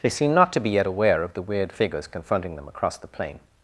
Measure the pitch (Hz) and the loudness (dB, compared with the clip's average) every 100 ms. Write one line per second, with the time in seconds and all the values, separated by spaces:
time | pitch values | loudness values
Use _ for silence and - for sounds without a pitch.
0 | 131 - 147 165 180 139 110 101 98 95 | 0 0 2 6 4 2 0 0 0 2
1 | 107 82 85 101 95 101 95 - 104 76 | 4 4 0 -6 -4 -2 -4 -2 -2 -2
2 | - 90 80 101 90 76 71 - 90 - | -8 -12 -2 -2 -2 -10 -14 -6 -6 -6
3 | 92 - 80 71 _ _ | -16 -10 -10 -10 _ _